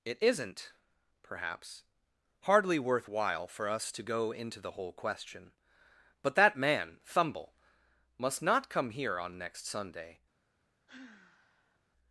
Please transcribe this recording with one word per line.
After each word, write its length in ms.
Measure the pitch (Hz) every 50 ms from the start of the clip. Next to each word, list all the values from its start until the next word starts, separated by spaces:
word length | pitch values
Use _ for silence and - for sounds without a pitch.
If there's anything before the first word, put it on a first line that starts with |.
| _
"It 140 | - - -
isn't, 520 | 208 233 247 165 123 95 - - - - - _ _ _ _ _ _ _ _ _
perhaps, 640 | - - 101 - 92 82 - - - - - - _ _ _ _ _ _ _ _ _ _ _ _ -
hardly 360 | - 196 214 196 185 170 151
worth 280 | 123 123 127 117 -
while 420 | 104 104 107 107 95 87 80 87 -
for 200 | - - 110 101
us 240 | 107 113 - -
to 100 | - -
go 300 | 104 113 113 113 113 110
into 280 | 113 - 117 113 - 104
the 120 | 95 92
whole 200 | - 101 95 90
question; 600 | - - - 110 98 - - - - 92 95 90 _ _ _ _ _ _ - - - - - _ _ _
but 140 | - 139 -
that 200 | - 202 208 -
man, 440 | 131 131 147 147 110 85 82 82 - _
Thumble, 500 | - - 180 170 151 - - - - _ _ _ _ _ _ _ _ _ _ _ _ _ -
must 240 | 120 135 - -
not 280 | 156 175 226 269 262 _
come 220 | - 170 139 117
here 280 | 104 135 139 113 92 90
on 180 | 87 87 90 90
next 280 | 90 85 - - -
Sunday." 540 | - - 107 101 92 80 85 82 82 85 _ _ _ _ _ _ _ _ _ _ _ _ _ _ _ 254 254 262 233 214 202 185 175 _ _ _ _ _ _ _ _ _ _ _ _ _ _ _ _